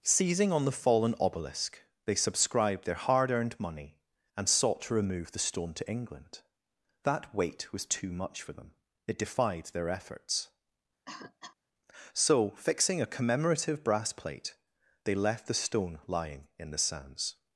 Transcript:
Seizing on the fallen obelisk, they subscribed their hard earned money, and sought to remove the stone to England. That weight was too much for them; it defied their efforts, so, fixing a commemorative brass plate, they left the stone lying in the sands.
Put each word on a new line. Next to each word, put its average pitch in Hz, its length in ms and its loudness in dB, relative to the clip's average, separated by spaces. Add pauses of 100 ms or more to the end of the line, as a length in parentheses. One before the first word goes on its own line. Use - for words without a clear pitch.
Seizing 185 480 4
on 147 140 4
the 135 60 4
fallen 117 480 4
obelisk, - 600 -2 (280)
they 101 80 2
subscribed 104 720 2
their 87 100 0
hard 131 340 4
earned 117 300 0
money, 78 400 -8 (360)
and 101 140 0
sought - 320 2
to - 140 -2
remove 95 360 0
the - 80 -8
stone 85 360 -4
to - 140 -6
England. 107 520 -8 (640)
That - 320 -2
weight 87 360 -2
was - 140 -6
too - 260 -4
much 90 300 -6
for - 140 -12
them; - 180 -16 (340)
it 110 120 -4
defied 104 480 0
their 85 240 -2
efforts, - 640 -6 (1600)
so, 117 440 4
fixing - 440 0
a 123 140 -2
commemorative 147 680 0
brass 107 300 2
plate, - 440 -10 (460)
they 104 100 2
left 104 320 0
the - 80 -2
stone 90 520 -2
lying 78 420 -4 (100)
in 80 120 -10
the 76 80 -6
sands. - 580 -4 (200)